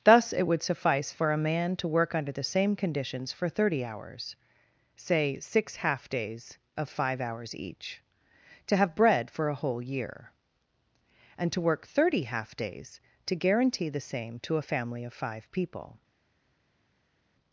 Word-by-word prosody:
Thus 230 Hz, +2 st, +10 dB
it -, -, +2 dB
would 165 Hz, -2 st, +2 dB
suffice 165 Hz, -6 st, +1 dB
for 155 Hz, -1 st, +1 dB
a 150 Hz, -, +2 dB
man 170 Hz, +4 st, +1 dB
to 175 Hz, -, -2 dB
work 165 Hz, +1 st, +2 dB
under 145 Hz, -3 st, -1 dB
the 140 Hz, +1 st, -6 dB
same 195 Hz, +7 st, +3 dB
conditions 135 Hz, -8 st, -3 dB
for 175 Hz, -1 st, -2 dB
thirty 175 Hz, -10 st, +2 dB
hours, 110 Hz, -4 st, -9 dB, 0.6 s
say 145 Hz, -, +1 dB
six 220 Hz, -1 st, 0 dB
half 150 Hz, -6 st, 0 dB
days 115 Hz, -2 st, -5 dB, 0.2 s
of 155 Hz, -2 st, -2 dB
five 130 Hz, 0 st, -1 dB
hours 115 Hz, -2 st, -5 dB
each, -, -, -10 dB, 0.7 s
to 205 Hz, -, +4 dB
have 190 Hz, -5 st, +3 dB
bread 225 Hz, -1 st, +5 dB
for 155 Hz, -2 st, -1 dB
a 145 Hz, -, -2 dB
whole 130 Hz, -4 st, -2 dB
year; 130 Hz, -2 st, -6 dB, 1.0 s
and 175 Hz, -1 st, -1 dB
to 180 Hz, -, -1 dB
work 165 Hz, -2 st, +1 dB
thirty 320 Hz, +5 st, +3 dB
half -, -, -5 dB
days -, -, -8 dB, 0.3 s
to 185 Hz, -, 0 dB
guarantee 190 Hz, 0 st, +3 dB
the 145 Hz, 0 st, -4 dB
same 120 Hz, -3 st, -7 dB
to 160 Hz, +6 st, -1 dB
a 150 Hz, -, -5 dB
family 120 Hz, -4 st, -3 dB
of 120 Hz, -, -10 dB
five 110 Hz, 0 st, -7 dB
people. 180 Hz, -2 st, -6 dB
155 Hz, 160 wpm, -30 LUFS, 130-180 Hz, 1.0 s, Thus